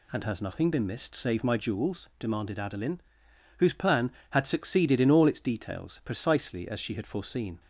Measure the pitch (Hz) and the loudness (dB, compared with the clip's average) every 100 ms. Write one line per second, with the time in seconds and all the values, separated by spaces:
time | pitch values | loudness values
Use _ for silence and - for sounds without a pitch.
0 | _ 117 101 95 101 - 170 156 98 110 | _ -6 -4 -4 -6 0 0 2 -2 -4
1 | - - 127 113 123 117 117 98 156 175 | -8 -4 -2 0 0 0 0 0 -2 -4
2 | - _ 113 107 104 101 101 101 120 175 | -14 _ -4 -4 -4 -6 -6 -4 -4 -6
3 | _ _ _ _ _ _ 175 - 190 135 | _ _ _ _ _ _ 2 2 2 2
4 | 123 - _ 139 135 165 - 190 160 127 | 2 -4 _ 0 0 -2 0 2 4 4
5 | 131 156 160 - - 113 - 90 90 - | 8 8 6 4 -4 -4 -6 -10 -10 -14
6 | - 120 - 151 - 90 92 104 - 101 | -8 -4 0 0 0 -8 -8 -8 -6 -8
7 | - 104 - 131 104 85 | -6 -8 -6 -6 -6 -8